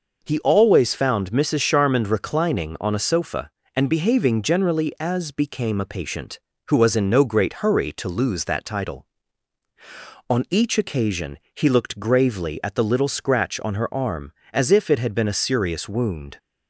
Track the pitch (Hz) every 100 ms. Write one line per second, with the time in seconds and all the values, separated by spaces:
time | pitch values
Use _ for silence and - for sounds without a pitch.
0 | _ _ - 151 - 175 226 165 120 -
1 | 135 110 95 120 151 147 - 147 143 127
2 | 101 107 - 156 170 110 78 80 107 104
3 | - 170 160 67 65 _ _ - 135 156
4 | 180 254 139 113 101 180 185 160 156 -
5 | 165 185 156 139 147 - 113 104 98 98
6 | 76 85 58 - _ _ - 139 113 110
7 | 98 120 131 107 95 - 214 143 73 -
8 | 95 87 131 87 - 76 - 104 - 67
9 | _ _ _ _ _ _ _ _ - -
10 | - - _ 120 - 190 233 - - 139
11 | 107 90 76 71 _ - 147 123 - 101
12 | 104 127 131 101 82 78 101 - 107 127
13 | 139 - - 123 92 - 110 101 117 131
14 | 123 80 73 _ _ 120 127 202 - 131
15 | 120 104 107 98 - 131 92 82 - 104
16 | 117 80 71 - _ _